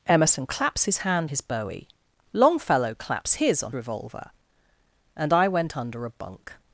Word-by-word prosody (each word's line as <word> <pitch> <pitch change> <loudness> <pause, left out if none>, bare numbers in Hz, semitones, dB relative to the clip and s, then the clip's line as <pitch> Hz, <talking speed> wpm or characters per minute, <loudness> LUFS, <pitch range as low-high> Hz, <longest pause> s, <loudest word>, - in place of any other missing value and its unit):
Emerson 160 -6 +5
claps 285 - 0
his 205 - +1
hand 175 -5 -1
his 140 -3 -3
bowie, 110 -6 -8 0.4
Longfellow 245 - +3
claps - - -1
his - - +1
on - - -10
revolver, - - -10 0.8
and 155 +1 -2
I 180 +3 +6
went 170 -4 -2
under 120 0 -7
a 120 - -9
bunk. 95 -5 -16
155 Hz, 150 wpm, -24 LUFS, 120-185 Hz, 0.8 s, I